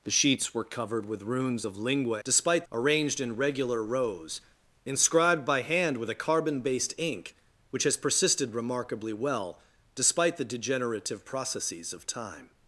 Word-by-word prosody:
The 105 - -8
sheets 135 +4 +4
were 115 -1 -3
covered 115 -2 -5
with 110 -1 -7
runes 120 +1 -3
of 100 -2 -7
lingua 120 -2 -1
despite 170 +6 +4
arranged 145 +4 +2
in 120 -4 -4
regular 135 -4 -1
rows, 110 -8 -4 0.4
inscribed 165 +5 +4
by 140 -4 +2
hand 165 -1 +1
with 115 -1 -6
a 115 - -6
carbon 155 -3 +1
based 130 0 -1
ink 160 -2 -5 0.4
which - - 0
has - - +4
persisted 140 - +3
remarkably 120 -2 -5
well 115 - -4 0.4
despite 170 +6 +4
the 140 - -4
degenerative 120 -3 -4
processes 85 0 -5
of - - -18
time. - - -8
125 Hz, 150 wpm, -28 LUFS, 115-145 Hz, 0.4 s, sheets